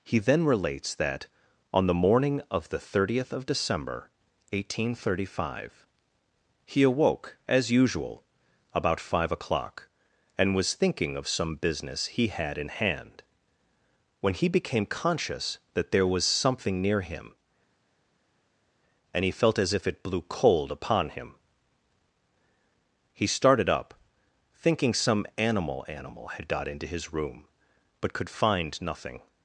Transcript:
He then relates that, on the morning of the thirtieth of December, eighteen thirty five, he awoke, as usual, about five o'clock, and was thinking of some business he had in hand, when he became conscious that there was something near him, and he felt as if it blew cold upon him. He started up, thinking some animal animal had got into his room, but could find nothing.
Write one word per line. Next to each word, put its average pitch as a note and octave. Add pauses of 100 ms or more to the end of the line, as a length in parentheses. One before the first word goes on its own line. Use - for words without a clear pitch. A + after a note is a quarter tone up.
He A#2
then C#3+
relates F2
that, C#2 (460)
on F#2+
the F2+
morning B2 (100)
of -
the D2+
thirtieth A2
of C3
December, C#2 (420)
eighteen A2+
thirty G2
five, G#2+ (960)
he -
awoke, C3 (120)
as B2
usual, F2+ (500)
about E2
five E2
o'clock, - (500)
and G2
was F#2
thinking D#2+
of C#2
some D#2+
business C#2+
he A#2+
had D2
in D2
hand, D#2+ (960)
when G2
he F3
became D3
conscious - (140)
that -
there F#2+
was F2+
something G#2
near G2+
him, D#2 (1800)
and F2+
he F#2
felt A2
as F#2+
if G2
it F2
blew F2+
cold E2+
upon F2
him. - (1800)
He -
started A#2+
up, D2+ (640)
thinking D3
some G#2 (100)
animal F#2
animal C#2
had -
got D2
into D2
his E2
room, D2 (540)
but -
could -
find F2+
nothing. D2 (240)